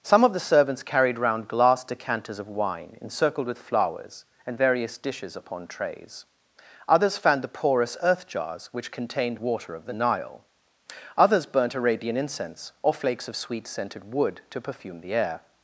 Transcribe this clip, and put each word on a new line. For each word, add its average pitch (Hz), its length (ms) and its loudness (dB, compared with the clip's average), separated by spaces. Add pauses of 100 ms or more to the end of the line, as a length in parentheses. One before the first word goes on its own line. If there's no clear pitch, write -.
Some 214 200 6
of 233 100 4
the 185 60 -4
servants 139 420 4
carried 127 380 2
round 113 280 0
glass 123 360 4
decanters 113 560 -6
of 101 80 -8
wine 101 520 -6
encircled 139 460 -2
with 120 160 -8
flowers, 95 640 -2 (220)
and 123 100 -8
various 127 400 0
dishes 104 380 -8
upon 90 320 -12
trays. - 580 -10 (640)
Others 190 300 4
fanned 143 260 4
the - 40 -6
porous 127 540 0
earth 180 240 2
jars 82 460 -6
which 120 200 -8
contained 120 480 -4
water 113 340 -4
of 82 140 -12
the 120 60 -8
Nile. 98 500 -2 (760)
Others 185 300 6
burnt 123 260 0
Arabian 117 440 0
incense 101 540 -6 (120)
or 151 100 4
flakes 123 340 -4
of 117 80 -10
sweet 113 300 -6
scented 101 480 -10
wood 120 280 0 (100)
to 123 100 -8
perfume 90 400 -12
the 92 120 -8
air. 87 280 -2 (220)